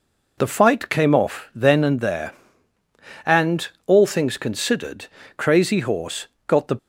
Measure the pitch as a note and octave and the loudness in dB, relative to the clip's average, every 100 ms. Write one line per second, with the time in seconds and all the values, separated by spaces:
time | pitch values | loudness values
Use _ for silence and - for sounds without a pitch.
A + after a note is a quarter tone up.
0 | _ _ _ _ C3 - G#3+ C4 - D#3+ | _ _ _ _ -4 4 2 2 -4 0
1 | D3 D3 G2+ - - A#2 C3+ D3 D3 C3+ | 2 2 0 -6 -16 0 2 2 0 -2
2 | A2+ E2 D2+ - _ _ _ _ _ _ | -2 -4 -8 -14 _ _ _ _ _ _
3 | - - - E3 D#3+ E3+ - _ - G3 | -20 -10 0 2 2 -4 -6 _ 2 4
4 | G3 - C#3 - A#2+ G#2+ - A#3 C#2+ C2+ | 4 0 -4 -4 -8 -6 -4 -4 -6 -14
5 | - - - - - E3 F3 G3+ B2+ F#2 | -20 -20 -20 -6 2 2 2 -2 -2 -6
6 | E2 - - _ - D3 - C3 | -6 -12 -14 _ 0 0 0 -6